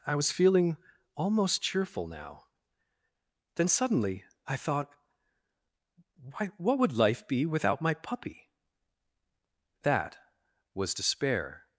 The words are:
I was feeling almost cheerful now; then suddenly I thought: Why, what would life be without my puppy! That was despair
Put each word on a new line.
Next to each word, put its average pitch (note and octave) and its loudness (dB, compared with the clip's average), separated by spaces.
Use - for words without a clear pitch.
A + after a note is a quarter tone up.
I D3 0
was C#3+ -2
feeling F3+ 4
almost G3 0
cheerful G2 -4
now; D2 -12
then E3+ 0
suddenly B2 0
I C#3 -4
thought: C#3+ -4
Why, E3+ -6
what A#3 0
would A3+ 4
life A2+ 4
be C3+ 0
without D#3 0
my D#3+ 0
puppy! - -10
That G#2+ 0
was F#2+ -2
despair G2+ -4